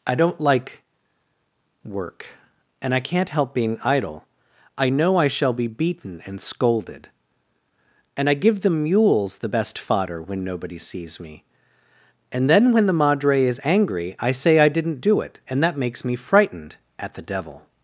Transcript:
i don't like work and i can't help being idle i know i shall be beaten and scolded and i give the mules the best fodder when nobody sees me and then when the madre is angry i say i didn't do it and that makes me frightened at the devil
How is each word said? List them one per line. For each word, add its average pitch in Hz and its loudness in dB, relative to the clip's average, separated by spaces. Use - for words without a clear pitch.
i 127 -2
don't 165 0
like 135 0
work 98 -8
and 127 0
i 131 2
can't 180 -2
help 143 -2
being 113 0
idle 101 -2
i 135 2
know 160 2
i 156 4
shall 135 0
be 120 -2
beaten 113 -4
and 98 -10
scolded 113 -2
and 143 -2
i 147 2
give 190 2
the 196 0
mules 156 2
the 113 -6
best - -2
fodder 92 -2
when 95 -6
nobody 90 -8
sees 85 -10
me 78 -16
and 127 0
then 220 6
when 220 4
the 190 2
madre 143 2
is 123 0
angry 113 0
i 127 0
say 160 4
i 151 6
didn't 151 -2
do 190 2
it - -10
and 131 0
that 160 -2
makes 123 -4
me 123 -2
frightened 104 0
at - -10
the 90 -12
devil 80 -8